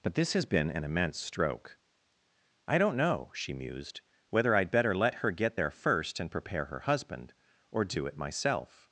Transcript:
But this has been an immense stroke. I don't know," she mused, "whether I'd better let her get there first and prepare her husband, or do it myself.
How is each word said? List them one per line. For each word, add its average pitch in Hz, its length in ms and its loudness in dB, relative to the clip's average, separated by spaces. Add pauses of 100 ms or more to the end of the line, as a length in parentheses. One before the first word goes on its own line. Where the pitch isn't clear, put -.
But 95 120 -2
this 165 180 0
has 175 120 0
been 80 260 2
an 76 120 -2
immense 78 360 0
stroke. - 580 -4 (880)
I 156 100 2
don't 185 200 4
know," 131 360 0
she - 200 -8
mused, 65 480 -10 (280)
"whether 117 260 6
I'd 95 160 4
better 117 240 4
let 110 200 2
her 113 160 0
get 101 260 -2
there 76 160 0
first - 500 -2
and 85 100 -4
prepare 78 360 -4
her 67 140 -8
husband, 65 520 -4 (380)
or 110 140 0
do 80 220 -2
it 71 100 -8
myself. 76 760 -4